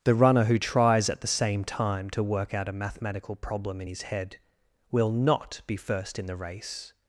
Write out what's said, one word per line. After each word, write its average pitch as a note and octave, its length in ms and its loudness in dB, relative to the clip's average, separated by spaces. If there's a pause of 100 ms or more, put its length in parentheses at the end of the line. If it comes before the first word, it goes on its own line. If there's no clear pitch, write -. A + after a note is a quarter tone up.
The A#2+ 120 6
runner B2+ 300 6
who A2+ 120 4
tries A2+ 520 4
at - 120 -6
the - 60 -8
same G2+ 360 0
time G2 480 -2
to A2 120 -2
work G2+ 320 -2
out G2 120 -2
a G2 60 -6
mathematical G2+ 640 -6
problem G2 460 -6
in F#2 80 -8
his F#2 160 -10
head G2 340 -6 (540)
will A2+ 200 4
not C3 540 0
be G#2 100 -2
first G2 460 -6
in F#2+ 80 -6
the F#2 80 -6
race! F2+ 600 -12 (140)